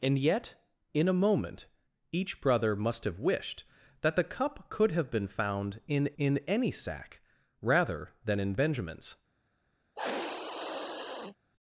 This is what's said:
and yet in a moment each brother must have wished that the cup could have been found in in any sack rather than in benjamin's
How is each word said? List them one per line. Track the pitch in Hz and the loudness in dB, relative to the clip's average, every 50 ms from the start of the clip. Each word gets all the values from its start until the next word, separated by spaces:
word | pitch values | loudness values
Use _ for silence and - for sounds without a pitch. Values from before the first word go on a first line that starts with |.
and | 127 135 139 | 4 4 2
yet | 135 135 151 185 240 - - - _ _ _ _ _ _ _ - | 4 4 2 2 2 -2 -6 -14 _ _ _ _ _ _ _ 0
in | 147 160 | 2 4
a | 190 185 | 4 4
moment | 180 190 214 214 135 90 71 52 - - - _ _ _ _ _ _ _ _ | 4 4 4 4 4 0 -2 -8 -12 -16 -20 _ _ _ _ _ _ _ _
each | - 143 139 - - _ | -2 -2 -2 -2 -6 _
brother | - 139 123 117 117 110 104 | 2 4 4 4 4 2 2
must | 101 104 117 117 - - | 2 0 0 0 0 -2
have | 104 85 90 | -4 -4 0
wished | 120 185 185 - - - - - - _ - - - - _ _ | 0 0 0 0 -4 -8 -10 -12 -14 _ -20 -20 -20 -20 _ _
that | - 156 160 | 0 2 2
the | 185 170 | 2 0
cup | - - - 262 294 - - - _ | 0 -2 -2 -2 -2 -2 -8 -14 _
could | - - 214 214 | 0 2 2 2
have | 165 170 143 123 | 4 0 -2 0
been | - 107 101 | -2 -2 -2
found | 95 - - 107 101 101 98 101 101 101 113 _ | -2 -2 -2 -2 0 0 -2 -2 -4 -6 -8 _
in | - 147 143 143 143 - | -2 0 2 2 0 0
in | - 143 139 139 139 - | 0 2 2 2 2 2
any | - 196 233 262 175 | 0 0 0 0 -2
sack | - - - - 78 71 - - - - _ _ _ _ _ _ _ _ | -2 -4 -6 -6 -6 -8 -12 -18 -20 -20 _ _ _ _ _ _ _ _
rather | - 113 139 170 175 - 87 78 78 - _ _ _ | 0 2 4 4 2 2 -2 -6 -6 -12 _ _ _
than | 107 104 101 | 0 2 2
in | 98 98 98 | 2 0 2
benjamin's | 113 143 160 147 120 92 80 80 - - - - _ _ _ _ _ _ _ _ _ _ _ _ _ _ _ _ - - - - - - - - - - - - - - - 294 277 294 - - - - - - - 233 202 202 _ _ _ _ _ _ | 2 2 2 0 -2 -4 -6 -8 -10 -12 -12 -12 _ _ _ _ _ _ _ _ _ _ _ _ _ _ _ _ -6 -6 -4 -4 -4 -6 -6 -6 -8 -8 -8 -8 -8 -6 -6 -6 -6 -6 -8 -8 -10 -10 -10 -10 -10 -10 -12 -14 _ _ _ _ _ _